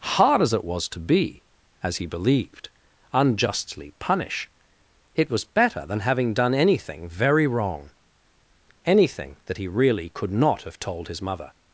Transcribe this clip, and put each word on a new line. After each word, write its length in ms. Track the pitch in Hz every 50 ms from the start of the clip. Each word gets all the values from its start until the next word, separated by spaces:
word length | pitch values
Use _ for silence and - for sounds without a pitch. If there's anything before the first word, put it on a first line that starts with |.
Hard 400 | - - - - 202 269 294 -
as 120 | 160 117 110
it 100 | 101 -
was 240 | 85 87 87 - -
to 100 | - 87
be, 420 | 82 85 151 196 - - - - _ _ _ _ _ _ _ _
as 160 | - 92 87
he 80 | - 90
believed, 640 | 80 85 85 90 120 139 131 98 - - - - - _ _ _ _ _ _ _ _ -
unjustly 800 | 127 139 139 113 - 120 104 - - - - - - 73 73 _ _
punish, 500 | - - 185 190 131 - - - - _ _ _ _ _ _ _ _ _ _ _ _ _ _
it 140 | - 160 -
was 160 | 123 104 -
better 400 | _ _ 208 240 233 - - 73
than 140 | 78 101 107
having 320 | 98 123 131 127 127 117 104
done 200 | 123 123 123 131
anything 560 | 135 156 196 185 117 - - 76 76 85 85
very 380 | 82 87 117 139 147 156 156
wrong 420 | 139 120 117 107 95 82 73 71 69 _ _ _ _ _ _ _ _ _ _ _ _ _ _ _ _ _ _ _
anything 500 | 165 190 214 185 - - - 71 67 69 _ _
that 120 | - -
he 100 | - 98
really 420 | 90 87 110 131 135 117 98 85 85
could 220 | _ - 110 95
not 320 | 95 107 147 151 107 - -
have 160 | - - _
told 300 | - 101 90 85 85 -
his 140 | 85 -
mother. 300 | 98 95 95 87 76 71 _ _ _ _